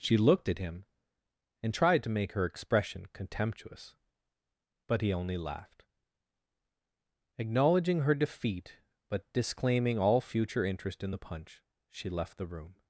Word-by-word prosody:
She 115 - +4
looked 140 - +6
at - - 0
him 90 0 -8 0.8
and 110 -1 -2
tried 170 +2 +5
to 110 -4 -2
make 100 -2 -1
her 95 -4 0
expression 85 - -1
contemptuous, 105 +2 -7 0.9
but 115 -1 +1
he 105 -2 +2
only 90 0 -3
laughed. 75 -4 -9 1.5
Acknowledging 155 +10 +3
her 150 +1 +4
defeat 120 -10 -3 0.3
but - - -5
disclaiming 125 -1 +1
all 105 +5 +5
future 110 -4 -1
interest 95 +1 -5
in 95 - -4
the 95 0 -8
punch, 80 -4 -13 0.2
she - - -8
left 85 -2 -5
the 95 -3 -7
room. 85 +2 -13
105 Hz, 140 wpm, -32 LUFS, 90-125 Hz, 1.5 s, looked